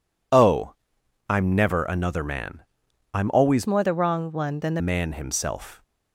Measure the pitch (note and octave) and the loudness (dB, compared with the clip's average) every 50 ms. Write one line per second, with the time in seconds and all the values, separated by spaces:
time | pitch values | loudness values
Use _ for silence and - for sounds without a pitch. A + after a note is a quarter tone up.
0 | _ _ _ _ _ _ C3 C3 A#2+ G2+ D#2+ B1 G#1+ - _ _ _ _ _ _ | _ _ _ _ _ _ 6 8 8 8 6 2 -4 -8 _ _ _ _ _ _
1 | _ _ _ _ _ - G2+ G2+ F#2 F#2 F#2 G2 G#2+ G#2 F2+ E2+ - - F#2 F2+ | _ _ _ _ _ -2 0 0 2 2 2 2 2 2 2 -2 -2 -2 -4 -2
2 | F2 F2+ - E2+ D2+ D2 C#2+ C2 A1+ G1+ G1+ - _ _ _ _ _ _ _ _ | -4 -2 -4 -4 -6 -4 -6 -8 -8 -10 -14 -18 _ _ _ _ _ _ _ _
3 | _ _ - G2 G2 A2 - B2+ C#3 C#3 C#3 B2 - G#3+ G3+ G3+ G3+ F#3+ E3+ E3+ | _ _ -4 -4 -4 2 2 2 4 4 2 0 0 0 0 0 0 0 0 0
4 | F3 E3+ E3+ E3 E3 E3 D#3 D#3 D3+ D3 D3 D3 D3+ D#3+ D#3+ E3 E3+ - F2+ F2 | -2 -2 -2 -4 -6 -6 -6 -6 -6 -4 -6 -6 -4 -4 -2 -2 -2 0 0 -2
5 | E2+ E2 C#2+ C#2 D2 C2 - - - D2+ G#1 - - - - - _ _ _ _ | -2 -4 -6 -8 -8 -6 -6 -6 -4 -6 -8 -8 -12 -18 -20 -20 _ _ _ _
6 | _ _ | _ _